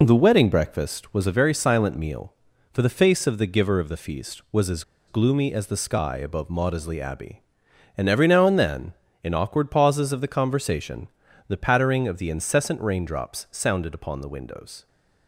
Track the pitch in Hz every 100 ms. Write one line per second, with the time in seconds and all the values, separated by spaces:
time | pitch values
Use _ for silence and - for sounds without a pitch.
0 | 113 120 190 226 110 87 78 - 73 -
1 | - 104 95 101 147 147 135 117 104 69
2 | 78 62 50 _ _ _ _ - 120 -
3 | 190 180 - 107 104 104 98 95 78 80
4 | - 69 - - _ 107 92 82 - _
5 | _ 113 120 143 139 107 98 101 - 110
6 | 76 64 73 80 78 85 87 82 80 80
7 | 67 67 - - _ _ _ _ _ -
8 | 95 107 165 180 190 190 90 69 85 -
9 | _ _ 85 82 98 147 143 151 143 143
10 | 139 135 135 - 131 135 - 78 - 60
11 | 98 _ _ - _ 98 - 123 131 131
12 | 123 87 85 80 - 147 - 165 107 92
13 | 82 73 60 - - - 123 92 82 76
14 | - 69 69 71 60 - - - _ _
15 | _ _